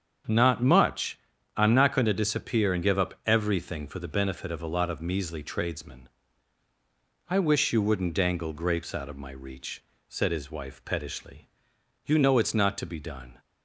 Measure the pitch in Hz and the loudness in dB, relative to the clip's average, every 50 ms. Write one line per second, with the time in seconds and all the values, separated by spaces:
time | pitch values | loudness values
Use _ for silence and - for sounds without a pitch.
0 | _ _ _ _ _ 117 107 113 123 131 127 - 123 131 160 196 139 76 - - | _ _ _ _ _ 0 4 6 6 4 4 4 4 6 6 6 6 2 0 -6
1 | - - - _ _ _ _ _ _ _ _ - 107 107 117 131 139 135 - 139 | -8 -8 -8 _ _ _ _ _ _ _ _ 2 4 6 6 6 4 4 2 2
2 | 120 110 101 101 107 - - 110 - - - 113 104 98 92 90 85 101 95 92 | 2 2 2 0 -2 -2 -4 -6 -6 -2 0 2 2 2 2 2 2 2 2 2
3 | 92 - - _ _ 110 110 113 104 104 101 90 80 - 87 78 76 69 - 92 | 0 -2 -4 _ _ 2 2 2 2 0 0 -2 -2 -4 -6 -6 -6 -6 -6 -8
4 | 78 78 76 101 101 98 95 - - 85 82 76 80 80 82 87 87 85 85 76 | -8 -2 0 0 0 0 -2 -4 -6 -6 -6 -6 -4 -4 0 0 0 -2 -2 -4
5 | 80 87 92 98 95 80 82 78 73 - - 101 90 87 82 - - 71 67 65 | -4 -2 -2 -2 -2 -4 -6 -8 -10 -6 -4 -4 -4 -4 -6 -8 -12 -16 -18 -18
6 | 65 - _ _ _ _ _ _ _ _ _ _ _ _ _ _ _ _ _ _ | -20 -20 _ _ _ _ _ _ _ _ _ _ _ _ _ _ _ _ _ _
7 | _ _ _ _ _ _ 180 196 180 151 151 143 - - - 113 101 104 107 90 | _ _ _ _ _ _ 0 0 4 4 2 2 2 2 2 2 4 2 2 2
8 | 92 87 82 95 90 90 90 80 80 80 76 76 85 90 85 85 - - - 80 | 0 -2 0 2 2 2 0 -2 -4 -6 -6 -2 -2 0 0 0 -2 -6 -8 -8
9 | 69 69 71 69 69 67 67 67 67 67 65 65 - - - - _ _ _ _ | -8 -8 -10 -10 -10 -12 -12 -12 -12 -12 -12 -10 -10 -12 -12 -12 _ _ _ _
10 | _ _ - - 107 92 85 78 71 67 80 73 69 67 65 - _ - 87 80 | _ _ -4 -2 0 0 0 -2 -4 -6 -8 -8 -8 -8 -12 -14 _ -4 -4 -4
11 | 73 71 - - - - - 76 - _ _ _ _ _ _ _ _ _ _ _ | -4 -6 -10 -10 -12 -16 -20 -20 -20 _ _ _ _ _ _ _ _ _ _ _
12 | _ - 151 156 139 135 135 123 107 - - 110 101 98 92 - 98 78 85 78 | _ 0 2 4 4 4 4 4 2 2 2 2 2 2 0 -2 -8 -8 -8 -8
13 | 71 76 71 65 64 64 60 - _ _ _ _ | -8 -8 -10 -10 -12 -16 -18 -20 _ _ _ _